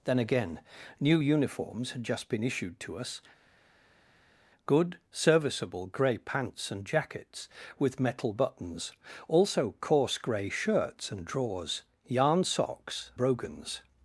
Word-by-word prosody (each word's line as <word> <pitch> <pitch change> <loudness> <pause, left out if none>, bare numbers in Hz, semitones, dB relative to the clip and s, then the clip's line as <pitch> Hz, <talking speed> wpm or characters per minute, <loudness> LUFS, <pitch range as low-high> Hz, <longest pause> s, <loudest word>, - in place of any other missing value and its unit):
Then 130 -1 +3
again 115 - 0 0.4
new 155 +3 +6
uniforms 135 -5 +1
had 125 -3 -7
just 120 +1 -4
been 120 -3 -1
issued 120 -9 -3
to - - -8
us, - - -7 1.4
good, 170 +5 +3
serviceable 135 - +3
gray 125 +1 +2
pants - - -4
and 100 0 -8
jackets, - - -3 0.3
with 135 -1 +1
metal 120 -2 0
buttons, 85 -4 -3 0.4
also 175 -2 +4
coarse 145 -6 +3
gray 105 -5 -2
shirts 215 - 0
and 95 -6 -8
drawers, 95 - -3 0.2
yarn 145 +8 +4
socks - - -2
brogans. 125 -1 -2
125 Hz, 120 wpm, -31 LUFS, 105-145 Hz, 1.4 s, new